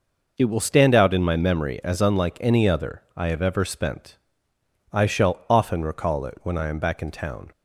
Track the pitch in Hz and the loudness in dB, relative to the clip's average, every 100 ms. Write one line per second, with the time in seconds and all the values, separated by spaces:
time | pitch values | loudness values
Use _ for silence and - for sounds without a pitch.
0 | _ _ _ - 123 107 - 151 135 120 | _ _ _ -2 0 0 0 4 6 6
1 | 95 92 87 82 90 85 73 62 - 92 | 6 4 2 2 0 0 -2 -6 -6 0
2 | 104 98 87 - 120 120 104 78 78 - | 0 0 -2 -2 0 2 2 0 -4 -12
3 | _ - 85 80 92 95 92 - 80 - | _ -6 -4 -2 -2 -2 -4 -4 -6 -6
4 | - _ _ _ _ _ _ _ _ 104 | -16 _ _ _ _ _ _ _ _ -2
5 | 104 - 98 87 - 117 - 87 80 - | 0 2 0 0 2 2 2 -4 -4 -4
6 | 85 73 65 - 87 85 78 78 85 82 | -4 -4 -6 -10 -6 -4 -4 -4 -4 -4
7 | 78 - 82 53 64 _ | -8 -8 -10 -10 -16 _